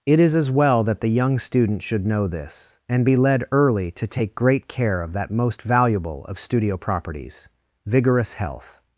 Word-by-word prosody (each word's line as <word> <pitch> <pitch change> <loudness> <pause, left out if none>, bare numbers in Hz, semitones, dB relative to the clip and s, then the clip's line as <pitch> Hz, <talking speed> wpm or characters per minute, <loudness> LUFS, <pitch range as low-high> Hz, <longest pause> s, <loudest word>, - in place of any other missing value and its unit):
It 150 +3 +4
is 165 -2 +5
as 155 -4 +2
well 130 -4 +4
that 110 -3 -2
the 115 - 0
young 125 +3 +1
student 115 -5 0
should 105 -3 -3
know 105 -2 0
this, 80 -5 -10
and 125 0 +1
be 130 0 +5
led 130 0 +3
early 125 -11 +2
to 115 - -6
take 110 -1 -4
great 130 +3 +1
care 110 -8 -2
of 85 -1 -8
that 100 +2 -5
most 115 +2 -2
valuable 110 - 0
of 100 -2 -10
studio 105 -6 -1
properties, 80 -8 -7 0.4
vigorous 125 0 +2
health. - - -9
115 Hz, 185 wpm, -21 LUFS, 100-130 Hz, 0.4 s, is